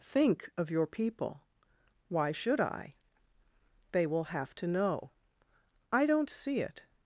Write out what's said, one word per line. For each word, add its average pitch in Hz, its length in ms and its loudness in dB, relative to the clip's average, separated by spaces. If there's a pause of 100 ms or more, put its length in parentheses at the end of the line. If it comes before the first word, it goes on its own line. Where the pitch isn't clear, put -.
Think - 560 2
of 165 140 -2
your 160 160 2
people!" 220 560 -4 (640)
"Why 151 220 2
should 247 280 0
I?" - 360 -2 (960)
"They 175 160 2
will 160 180 0
have 151 300 -6
to 180 120 -6
know." 180 440 0 (800)
"I 262 140 4
don't 302 240 2
see 277 300 -4
it." - 260 -6 (200)